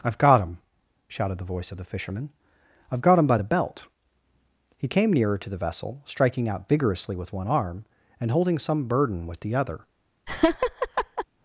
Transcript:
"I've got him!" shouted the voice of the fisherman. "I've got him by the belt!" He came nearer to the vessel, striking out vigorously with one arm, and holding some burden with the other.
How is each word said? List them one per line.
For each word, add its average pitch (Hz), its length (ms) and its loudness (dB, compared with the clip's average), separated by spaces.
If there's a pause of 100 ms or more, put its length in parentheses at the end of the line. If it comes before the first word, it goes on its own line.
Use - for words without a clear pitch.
"I've 117 140 -2
got 135 240 6
him!" 85 160 -8 (500)
shouted 95 300 -4
the 90 80 -10
voice 90 260 -6
of 87 60 -12
the 90 60 -12
fisherman. 104 480 -8 (580)
"I've 127 120 -4
got 180 180 8
him 156 80 6
by 123 100 4
the 107 80 0
belt!" - 420 -2 (920)
He 131 100 -6
came 208 240 2
nearer 107 240 4
to 98 140 -8
the 95 80 -6
vessel, 101 480 -6
striking 127 420 2
out 95 220 -6
vigorously 104 480 2
with 87 160 -8
one 95 140 -4
arm, 107 360 -2 (340)
and 117 140 -2
holding 170 260 2
some 151 300 -2
burden 110 380 0
with 85 160 -10
the 107 120 -4
other. 127 320 -4 (1600)